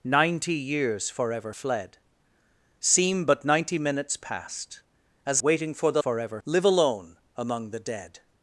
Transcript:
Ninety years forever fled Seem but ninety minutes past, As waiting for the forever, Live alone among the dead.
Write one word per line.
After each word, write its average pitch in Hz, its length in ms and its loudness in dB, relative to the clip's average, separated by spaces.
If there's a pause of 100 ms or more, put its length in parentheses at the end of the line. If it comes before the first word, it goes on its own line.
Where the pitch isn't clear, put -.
Ninety 160 520 2
years 135 560 -4
forever 113 420 -6
fled 110 480 -6 (800)
Seem 185 460 2
but 143 200 2
ninety 156 360 2
minutes 143 360 -2
past, - 680 -12 (440)
As 139 160 0
waiting 156 320 2
for 156 180 2
the 151 120 2
forever, 113 460 -2
Live 175 180 2
alone 135 540 2 (180)
among 117 360 -4
the 110 100 -8
dead. 101 380 -10 (220)